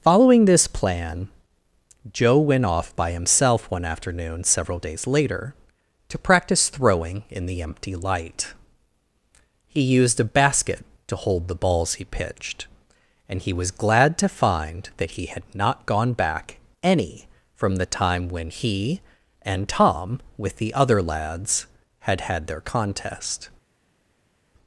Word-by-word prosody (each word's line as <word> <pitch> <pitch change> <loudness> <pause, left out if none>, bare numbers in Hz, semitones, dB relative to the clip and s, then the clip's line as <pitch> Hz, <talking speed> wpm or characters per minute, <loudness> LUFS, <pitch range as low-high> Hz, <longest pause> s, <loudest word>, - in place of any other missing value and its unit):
Following 235 +7 +8
this 180 -4 +8
plan, 90 -1 -4 0.8
Joe 120 +6 +5
went 140 -4 +3
off 85 0 -2
by 85 0 -2
himself 110 +7 +4
one 90 -2 -5
afternoon 85 +1 -7
several 90 -2 +2
days 80 -2 -8
later 140 0 -1 0.6
to - - -7
practice 185 0 +4
throwing 95 - 0
in 95 -3 -8
the 90 0 -6
empty 85 +4 -10
light. 90 -2 -4 1.2
He 150 - 0
used 125 -2 +4
a - - +4
basket 140 +4 +3 0.2
to - - -6
hold 90 -2 -3
the 90 - -6
balls 85 -2 0
he - - -12
pitched - - -9 0.6
and 95 - -7
he 95 - -3
was 90 0 -2
glad 115 - +4
to 200 -1 +2
find 85 - -2
that - - -4
he - - -8
had - - -11
not - - -1
gone 115 +4 +1
back 110 - -3 0.2
any - - 0 0.3
from 95 - -1
the 90 -1 -1
time 90 -1 -1
when 85 -2 -8
he 110 - -3 0.4
and 95 +1 -4
Tom, 190 - +2 0.2
with 100 -3 -7
the 110 0 -4
other 120 -7 +4
lads, 80 +4 -2 0.3
had - - -2
had - - -5
their - - -8
contest. 105 -5 -5
95 Hz, 140 wpm, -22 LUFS, 90-125 Hz, 1.2 s, Following